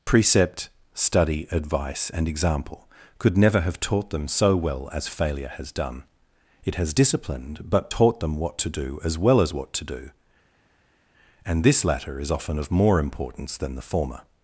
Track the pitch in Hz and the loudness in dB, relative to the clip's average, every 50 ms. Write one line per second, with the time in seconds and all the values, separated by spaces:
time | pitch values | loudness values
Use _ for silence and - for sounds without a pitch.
0 | _ - - 113 107 - - 104 90 90 - - - - _ _ _ _ _ - | _ 4 4 6 6 6 6 4 4 4 0 -12 -14 -14 _ _ _ _ _ -4
1 | - - - 92 82 78 78 76 - - - 82 76 76 78 71 69 69 69 - | -4 2 4 4 4 4 0 -4 -4 -2 -4 -4 -2 -2 -4 -4 -4 -6 -8 -8
2 | - - - 82 80 82 78 76 90 85 78 71 69 - 78 - _ _ _ - | -10 -8 -4 -2 -2 -2 -2 -2 0 0 0 -2 -4 -8 -14 -18 _ _ _ -20
3 | - _ _ _ - 113 87 98 104 107 104 98 82 90 85 - - - 110 101 | -20 _ _ _ 0 2 4 6 4 6 4 2 0 0 -4 -4 -4 -2 -2 -2
4 | 101 - - 78 73 69 - - 107 101 95 90 80 78 67 65 67 - - 78 | -2 -4 -6 -6 -6 -4 0 2 4 4 4 4 0 -2 -4 -6 -8 -8 -8 -6
5 | - - - - 85 76 73 69 67 64 - - 67 - _ - 73 65 62 64 | -6 -8 -4 -2 -2 -2 -2 -4 -8 -10 -10 -12 -12 -8 _ -6 -6 -6 -8 -12
6 | - _ _ _ _ _ _ _ _ _ _ _ - 98 - 95 87 78 76 123 | -16 _ _ _ _ _ _ _ _ _ _ _ -6 -6 -2 -2 -4 0 4 4
7 | 135 - - - - - 71 64 64 71 76 - - - - 95 - - - - | 4 4 2 -2 -4 -6 -8 -8 -8 -10 -12 -12 -4 0 0 0 0 0 2 4
8 | 117 117 117 - 82 78 76 76 82 82 - - - 85 80 80 69 65 69 - | 4 4 4 2 -2 -2 -2 -2 -4 -4 -4 -6 -6 -4 -4 -6 -6 -6 -8 -4
9 | - 82 80 80 90 117 131 117 87 71 73 71 65 _ - - 80 73 67 62 | -4 -4 -2 2 4 6 6 6 4 2 0 -6 -8 _ -8 -8 -8 -6 -10 -10
10 | - - _ _ _ _ _ _ _ _ _ _ _ _ _ _ _ _ _ _ | -10 -16 _ _ _ _ _ _ _ _ _ _ _ _ _ _ _ _ _ _
11 | _ _ _ _ _ _ _ _ _ 95 85 82 85 135 147 - - 87 71 65 | _ _ _ _ _ _ _ _ _ -2 0 4 4 4 4 4 0 0 -2 -2
12 | - 73 69 67 73 73 80 73 - - 78 76 73 - 90 90 101 107 98 82 | -4 -10 -8 -8 -4 -4 -4 -4 -2 -4 -4 -4 -2 0 2 4 4 6 4 4
13 | 73 69 - - 69 62 - - 69 67 - - - 65 64 64 - - - 87 | 2 -2 -4 -8 -8 -10 -8 -12 -12 -12 -8 -8 -8 -8 -8 -10 -8 -4 -2 -2
14 | 73 65 60 - - _ _ _ | -2 -4 -8 -14 -18 _ _ _